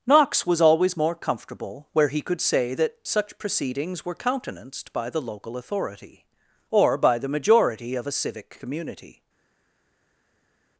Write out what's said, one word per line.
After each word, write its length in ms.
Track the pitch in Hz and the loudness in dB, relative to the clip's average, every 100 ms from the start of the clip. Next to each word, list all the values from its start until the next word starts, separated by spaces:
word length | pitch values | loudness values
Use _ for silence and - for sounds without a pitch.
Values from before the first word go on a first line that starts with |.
| - | 6
Knox 400 | 302 285 - 175 | 4 6 0 0
was 120 | 165 | 4
always 380 | 160 160 180 165 | 6 6 2 0
more 160 | 156 | -2
comfortable 760 | 165 - 120 - 107 104 120 - | -2 -4 -4 -6 -10 -10 -10 -2
where 140 | 156 147 | 2 2
he 140 | 151 | 0
could 200 | - 175 | -4 -4
say 320 | - 139 123 | 0 0 0
that 240 | 131 160 _ | 0 -2 _
such 340 | - 208 208 - | -4 -4 -4 -8
proceedings 680 | 202 - 135 123 170 180 175 | -6 -4 -4 -4 -6 -6 -8
were 100 | 175 | -4
countenanced 800 | 247 269 - 87 120 - - | -4 -4 -6 -12 -14 -16 -8
by 160 | 127 117 | -6 -4
the 100 | 156 | -6
local 380 | 123 107 113 123 | -6 -10 -10 -10
authority, 680 | - 202 131 101 90 - _ _ _ _ _ | -6 -6 -6 -8 -18 -20 _ _ _ _ _
or 280 | 214 143 139 | 4 4 4
by 180 | 135 120 | 4 2
the 100 | 135 | -2
majority 680 | 147 196 226 151 107 117 | -2 4 6 4 -2 -6
of 120 | 127 123 | -4 -4
a 60 | |
civic 380 | - 135 104 - - | -4 -6 -8 -14 -14
community. 640 | 123 151 151 101 78 - _ _ _ _ _ _ _ _ _ _ _ _ _ _ _ | -8 -6 -8 -10 -16 -20 _ _ _ _ _ _ _ _ _ _ _ _ _ _ _